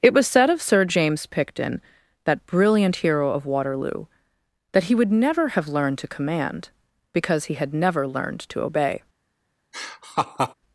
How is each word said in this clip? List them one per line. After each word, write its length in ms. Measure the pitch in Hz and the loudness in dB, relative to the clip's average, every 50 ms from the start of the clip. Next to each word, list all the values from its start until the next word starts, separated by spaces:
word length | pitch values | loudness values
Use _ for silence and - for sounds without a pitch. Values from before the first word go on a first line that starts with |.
It 140 | - 247 - | 6 6 6
was 100 | 277 254 | 4 2
said 240 | - - 254 254 285 | 4 4 4 4 4
of 120 | 349 320 | 2 -2
Sir 220 | - - 214 196 190 | 0 2 2 2 4
James 440 | 175 - 180 160 151 151 151 - | 2 2 2 2 2 0 -2 -6
Picton, 520 | - - 165 143 - _ - 131 - 123 123 _ _ _ _ _ _ _ _ _ | -6 -4 -4 -4 -4 _ -6 -6 -6 -6 -8 _ _ _ _ _ _ _ _ _
that 240 | 160 151 - _ | -2 -2 -2 _
brilliant 500 | - 175 175 196 208 214 214 202 185 175 | -2 2 2 4 4 4 4 2 2 0
hero 360 | - - 165 151 147 143 139 | 0 0 0 2 2 0 0
of 140 | 110 143 139 | -2 -2 -2
Waterloo, 600 | 139 135 139 139 135 135 135 - - - - - _ _ _ _ _ _ _ _ _ _ _ _ _ | -2 -2 -2 -2 -2 -4 -4 -4 -6 -6 -8 -12 _ _ _ _ _ _ _ _ _ _ _ _ _
that 140 | - 196 170 | 0 0 2
he 100 | 180 240 | 2 2
would 160 | 226 240 196 | 2 4 4
never 380 | 214 220 240 294 320 339 320 269 | 4 2 2 2 2 0 0 0
have 180 | - 185 151 | 0 -2 -4
learned 300 | 151 143 147 143 139 135 - | -2 -2 0 0 0 -2 -4
to 80 | - | -8
command 640 | - - - 143 147 170 165 139 - - - - - _ _ _ _ _ _ _ _ | -12 -8 -6 -4 -4 -2 -2 -4 -4 -6 -10 -14 -16 _ _ _ _ _ _ _ _
because 340 | _ 175 - - 170 151 - | _ -4 0 0 -2 -2 -2
he 100 | - 156 | -6 -6
had 180 | - 151 139 147 | -6 -4 -4 -2
never 340 | 156 175 185 175 156 139 | 0 0 0 0 0 -4
learned 320 | 135 131 135 135 - - - - _ | -4 -4 -6 -6 -6 -8 -12 -14 _
to 120 | - - | -8 -6
obey. 420 | - - 156 156 143 139 90 - _ _ _ _ _ _ _ _ _ _ _ _ _ _ - - - - - - - - - 160 - - - - 131 - - _ _ _ | -6 -4 -2 -2 -2 -2 -4 -6 _ _ _ _ _ _ _ _ _ _ _ _ _ _ -16 -14 -14 -14 -16 -20 -20 -4 -4 -4 -4 -4 -2 -4 -4 -4 -4 _ _ _